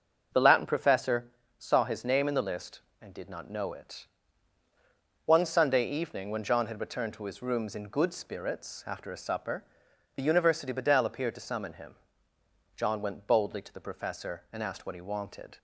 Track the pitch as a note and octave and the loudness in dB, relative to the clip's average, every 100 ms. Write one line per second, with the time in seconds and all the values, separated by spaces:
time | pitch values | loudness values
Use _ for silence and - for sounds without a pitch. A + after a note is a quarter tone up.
0 | _ _ _ B2+ C3+ D#3 - C#3 C#3+ B2+ | _ _ _ 6 8 6 4 0 4 2
1 | - A#2+ A#2+ _ _ _ - C#3 A#2 A2+ | 2 -2 -2 _ _ _ 2 2 2 -2
2 | B2 C3+ C#3+ C#3+ G2 F2 - - _ _ | 0 0 2 0 -2 -4 -8 -18 _ _
3 | G#2 F#2+ F2+ F2 C#2 G#2 G2 D2 - - | -16 -14 -10 -10 -8 -6 -4 -6 -14 -18
4 | - _ _ _ _ _ _ _ _ _ | -20 _ _ _ _ _ _ _ _ _
5 | _ _ - D#3+ F3 - D3 B2+ G#2+ D3 | _ _ 6 6 6 4 4 4 2 -2
6 | E3 G2 G2 A2 G#2+ A#2+ A2 G#2+ G#2+ - | -4 -6 -4 -4 0 0 0 -4 -6 -4
7 | A2+ - G2+ - B2+ A#2+ G#2+ G#2 G2+ C#3 | -6 -4 -8 -6 -2 -2 -2 -6 -4 0
8 | F3 - - F#2 F#2+ - - - - F#2 | 0 -2 -10 -6 -6 -6 -10 -14 -10 -10
9 | G2+ F#2 - F2+ - D#3+ _ _ _ _ | -8 -8 -4 -4 -4 -8 _ _ _ _
10 | _ - C3+ E3+ E3 D#3 C3 A#2+ C#3 C#3 | _ -2 2 4 4 2 -4 -2 4 4
11 | A2+ - B2 A2 - A#2 F#2+ D#2+ E2 - | 4 -2 -4 -4 -8 -6 -6 -10 -16 -18
12 | _ _ _ _ _ _ _ - A2 G#2+ | _ _ _ _ _ _ _ -4 -2 0
13 | G#2 G2 - A#2 G2+ G#2 - F#2 G2 - | -4 -6 2 4 4 -6 -10 -12 -10 -6
14 | G2 F2+ F#2+ F2 _ A2+ G#2 F#2 - F2+ | -6 -6 -8 -10 _ -6 -6 -6 -10 -10
15 | F2+ G#2 G2+ - - - | -8 -8 -8 -12 -16 -18